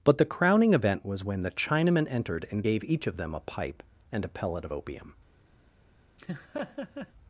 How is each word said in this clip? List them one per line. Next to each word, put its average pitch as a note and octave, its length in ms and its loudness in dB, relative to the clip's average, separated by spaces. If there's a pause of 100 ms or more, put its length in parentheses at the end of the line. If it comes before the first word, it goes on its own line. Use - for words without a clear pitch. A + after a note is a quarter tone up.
But C#3+ 140 6
the D3+ 80 6
crowning G#3 480 4
event G#2 320 2
was G2 180 -6
when G2 200 -2
the F2+ 80 -2
Chinaman D#3+ 600 2
entered G2 380 -4
and G2+ 140 -4
gave G#2+ 240 0
each - 240 -2
of F#2 100 -4
them D#2+ 160 -6
a D2+ 60 -6
pipe - 440 -8 (280)
and G#2 140 -4
a - 40 -10
pellet F2 360 -6
of D2+ 80 -8
opium. D2 440 -10 (2250)